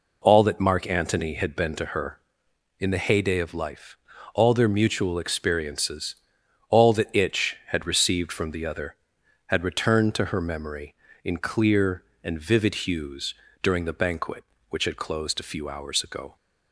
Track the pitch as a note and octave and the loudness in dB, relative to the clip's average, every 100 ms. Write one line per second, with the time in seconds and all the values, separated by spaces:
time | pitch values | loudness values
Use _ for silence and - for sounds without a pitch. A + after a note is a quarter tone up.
0 | _ _ - G#2+ G#2 - F#2+ F2+ - F2+ | _ _ 8 8 6 4 2 2 0 -2
1 | D#2+ F2 D#2+ D2+ F2 D2 E2 D#2 D#2+ D#2 | 0 -2 -2 -4 -6 -2 -4 -4 -6 -4
2 | C#2 - _ _ _ _ _ _ F#2+ F#2 | -6 -12 _ _ _ _ _ _ -2 -2
3 | - G#2 G2 F#2 E2+ E2+ D#2 - - - | 2 2 2 0 -2 -6 -8 -10 -20 -20
4 | _ - - - A#2 A#2 A2+ G2+ G#2+ - | _ -20 -8 2 4 6 4 4 2 0
5 | F#2+ F2 E2 - G2 E2+ D2+ C#2+ - D2+ | -2 -2 -4 -2 -2 -2 -4 -6 -6 -6
6 | - - _ _ _ _ _ G#2+ A#2 A2 | -10 -12 _ _ _ _ _ 6 6 4
7 | G#2+ G#2 F#2 - - - - E2+ F2 D#2+ | 0 0 0 -2 -4 -6 -6 -4 -2 0
8 | - F2+ E2+ - D#2+ D#2+ D#2+ D2+ D2 _ | 2 0 -2 -6 -6 -6 -6 -6 -10 _
9 | _ _ _ _ - F#2 F2+ - - A2+ | _ _ _ _ -2 -2 0 -2 4 4
10 | A2 G#2 G2 G2+ E2+ D#2 D#2 D2 C#2+ _ | 4 0 -2 -2 -2 -6 -8 -10 -12 _
11 | _ - F#2 E2+ - - G#2+ G#2 G2 F2+ | _ -12 -6 -6 -4 0 2 4 2 -2
12 | _ _ F2 D#2+ D#2 A2+ G2+ - - E2 | _ _ -8 -8 0 2 2 -2 -4 -4
13 | C#2+ C#2 - - _ _ F#2+ F2 E2 D#2+ | -6 -10 -10 -10 _ _ 0 0 -2 -2
14 | F2+ E2 - - _ _ _ D#2 - D#2 | -2 -2 -8 -10 _ _ _ -4 -4 -6
15 | - D#2+ D2+ - - D#2 C#2+ C#2+ C#2+ - | -6 -4 -4 -6 -6 -8 -8 -8 -4 -4
16 | - - C#2 _ _ _ _ | -4 -10 -12 _ _ _ _